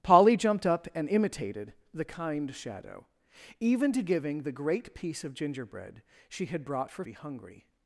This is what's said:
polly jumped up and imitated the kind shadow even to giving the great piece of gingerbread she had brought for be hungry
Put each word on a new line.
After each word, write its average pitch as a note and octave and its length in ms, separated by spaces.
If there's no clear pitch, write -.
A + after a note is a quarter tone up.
polly G3 320
jumped G#3 300
up E3+ 300
and D#3 140
imitated A2+ 640
the D#3 120
kind D3 500
shadow G2 500
even B3 320
to B3+ 100
giving D3+ 400
the C#3+ 100
great D3+ 440
piece D#3+ 280
of C#3 120
gingerbread A2+ 680
she - 200
had D#3 180
brought C3+ 260
for - 140
be A#2 100
hungry G#2 540